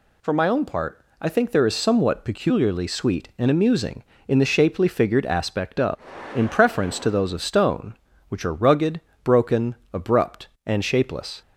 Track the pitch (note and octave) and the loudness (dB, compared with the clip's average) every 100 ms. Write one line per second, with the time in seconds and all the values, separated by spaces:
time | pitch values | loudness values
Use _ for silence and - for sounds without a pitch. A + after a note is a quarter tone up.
0 | _ _ - D#3 E3 B3+ C#4+ F2+ D#2+ - | _ _ -2 0 2 0 -2 -4 -6 -10
1 | _ _ E3 A#3 A#3+ D#3+ A2+ - - A#3 | _ _ -4 -2 0 2 2 0 0 2
2 | B2+ - - G#2 - B3 A2+ F2+ F2 - | 2 0 -6 -4 0 2 2 0 -4 -2
3 | B2+ E2+ - - A#2+ D#3 A3 G#3 - - | -2 -2 -6 -2 0 2 2 2 -2 -8
4 | _ _ - C3+ C3+ - D#3 - F3+ - | _ _ 0 2 2 4 2 2 -2 2
5 | A2 A#2+ C2 E2+ - G2+ F#2 - A#2+ - | 2 2 0 -4 -2 -6 -6 -2 -2 -4
6 | - - - B2+ A2+ - A#3 - F#2 - | -12 -16 -8 -2 0 4 2 2 -4 -2
7 | A2+ G2+ F#2+ F2 - G3+ F#3 A#1 G#2+ - | -2 0 -2 -4 -2 0 0 -2 -10 -18
8 | _ _ _ G#2 F2 D#2+ A#2+ D3+ D#3 D#3+ | _ _ _ -8 -6 2 2 2 0 -6
9 | _ _ - B2 A#2+ A#2 A#2 A#2+ _ F#2+ | _ _ 4 4 4 0 0 -6 _ -10
10 | F2+ A#2 - - - _ - G#2+ - C3 | 0 2 2 -6 -20 _ -4 -2 0 0
11 | B2+ D2 - - _ | 0 -6 -10 -16 _